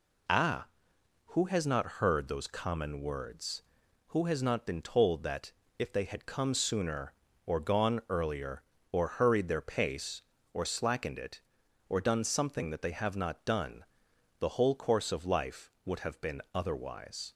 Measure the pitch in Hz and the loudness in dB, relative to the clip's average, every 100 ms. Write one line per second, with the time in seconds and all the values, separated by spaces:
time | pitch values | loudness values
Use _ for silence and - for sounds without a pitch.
0 | _ _ - 107 160 78 - _ _ _ | _ _ 2 4 4 -2 -8 _ _ _
1 | _ _ _ 160 180 185 147 123 90 - | _ _ _ 0 2 0 2 0 0 2
2 | 101 76 69 71 - - 92 82 73 71 | 4 4 0 -6 -6 -6 -2 -2 -2 -4
3 | 71 69 62 - - - _ _ _ _ | -4 -6 -8 -10 -10 -10 _ _ _ _
4 | _ 156 170 151 131 117 - 85 - 123 | _ -2 0 2 2 0 0 -4 2 6
5 | 101 80 76 69 - _ _ - - 101 | 6 4 -2 -4 -8 _ _ -6 -2 0
6 | 95 104 - - 135 127 - 110 85 73 | -2 -6 -6 -2 0 0 0 0 0 -2
7 | 69 _ _ _ - 82 80 104 110 117 | -8 _ _ _ -2 -2 2 4 4 2
8 | - 87 80 71 69 67 _ _ _ 90 | -2 0 0 -2 -6 -10 _ _ _ 0
9 | 85 - 123 110 87 80 - - 85 67 | 0 4 4 4 2 -2 -2 0 0 -2
10 | - - _ _ _ 87 82 - 117 123 | -8 -12 _ _ _ -4 -4 0 0 0
11 | 82 65 62 - _ _ _ _ _ 95 | -4 -6 -10 -12 _ _ _ _ _ 0
12 | 117 113 110 - 147 - 82 78 87 82 | 2 2 0 0 -2 -2 -4 -4 -6 -2
13 | 107 98 87 - - 110 76 57 - _ | -4 -2 -4 -2 0 0 -2 -8 -20 _
14 | _ _ _ _ 80 - 131 135 - 110 | _ _ _ _ -2 4 2 4 2 2
15 | - 85 87 87 65 - - _ - 87 | 2 -4 2 0 0 -10 -20 _ -6 -4
16 | 82 - 80 71 - 92 87 69 65 57 | -4 -6 -6 -6 -4 -2 -2 -4 -6 -10
17 | - - - | -12 -12 -12